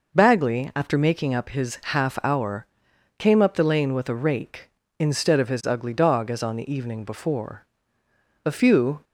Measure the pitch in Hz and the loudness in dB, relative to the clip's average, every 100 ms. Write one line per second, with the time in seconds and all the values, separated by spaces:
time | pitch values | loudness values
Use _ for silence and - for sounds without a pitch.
0 | _ - 214 226 131 117 135 143 139 143 | _ 4 6 6 2 -2 -4 -6 -2 0
1 | 151 165 143 123 - 131 123 - - 147 | 0 0 -2 -2 -4 -6 -6 -8 -4 -2
2 | 135 - 135 143 104 101 - _ _ _ | -2 -2 -2 -2 -4 -8 -12 _ _ _
3 | _ _ 214 214 196 185 156 156 139 131 | _ _ 2 4 4 2 2 2 0 -2
4 | 127 120 151 123 - - - _ _ _ | -4 -2 -2 -2 -6 -18 -20 _ _ _
5 | 151 135 - 151 127 127 123 120 120 117 | -2 0 2 2 2 -2 -2 -4 -4 0
6 | 165 123 110 120 113 113 - 139 120 110 | 2 2 -2 -6 -4 -6 -6 -8 -6 -10
7 | 107 107 165 135 107 - _ _ _ _ | -10 -8 -6 -6 -8 -14 _ _ _ _
8 | _ _ _ _ 151 - 151 180 123 147 | _ _ _ _ -8 2 4 4 2 -4
9 | _ | _